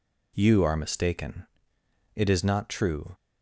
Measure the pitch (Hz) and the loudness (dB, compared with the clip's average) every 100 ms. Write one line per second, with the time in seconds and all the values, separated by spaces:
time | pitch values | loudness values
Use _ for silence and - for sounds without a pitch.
0 | _ _ _ - 107 107 78 78 73 - | _ _ _ 2 4 6 4 0 -4 -2
1 | 87 85 73 90 - _ _ _ _ _ | -2 -2 -8 -12 -18 _ _ _ _ _
2 | _ - 101 92 98 101 104 - 98 76 | _ -4 0 2 2 -2 -4 -4 -2 -2
3 | 85 - _ _ | -8 -18 _ _